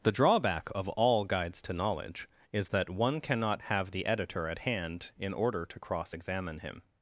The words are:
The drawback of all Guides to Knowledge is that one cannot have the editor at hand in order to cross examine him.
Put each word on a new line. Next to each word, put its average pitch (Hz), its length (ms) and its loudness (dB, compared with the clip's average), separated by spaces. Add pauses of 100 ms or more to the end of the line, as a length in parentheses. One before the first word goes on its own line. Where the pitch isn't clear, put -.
The 110 80 6
drawback 127 600 4
of 98 160 -2
all 113 360 4
Guides 87 360 -2
to - 120 -6
Knowledge 87 540 -2 (240)
is 104 180 -2
that 95 200 2
one 120 320 0
cannot 113 420 0
have 98 280 0
the 92 160 -2
editor 95 400 -2
at 80 120 -4
hand 85 600 -4
in 98 160 -4
order 101 320 0
to - 120 -16
cross - 360 -4
examine 85 480 -6
him. - 240 -10 (180)